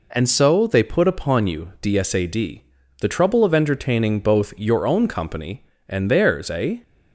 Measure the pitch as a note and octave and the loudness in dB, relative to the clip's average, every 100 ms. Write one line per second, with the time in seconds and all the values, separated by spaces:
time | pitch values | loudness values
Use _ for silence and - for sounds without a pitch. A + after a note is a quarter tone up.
0 | _ B2 B2 - C#3+ F3 A3+ B2 - - | _ -2 0 2 4 4 4 2 2 2
1 | F3 F3+ C#3+ B2+ G2 D#2 E2+ - G#2 G2+ | 0 0 0 0 0 -4 -10 -6 -2 -2
2 | F#2 G2 F2 G#2+ F#2 - _ _ _ _ | 0 -2 -2 -4 -6 -10 _ _ _ _
3 | G#2+ - F#3 A#3 G#3 D#3+ D3+ C#3 - A#2 | -4 0 2 2 2 2 0 -2 -2 0
4 | A2 G#2+ G#2+ G#2+ G2+ - G#2+ A2+ G2+ F#3 | 0 0 2 2 0 -4 -2 0 2 0
5 | A#3+ - E2 E2 D#2 A2+ _ _ - F#2+ | 0 -2 -6 -8 -10 -12 _ _ -8 -4
6 | G2 D3 G3+ D2 - E2+ B2+ A#3+ _ _ | 2 2 2 0 -6 -4 -4 -6 _ _
7 | _ | _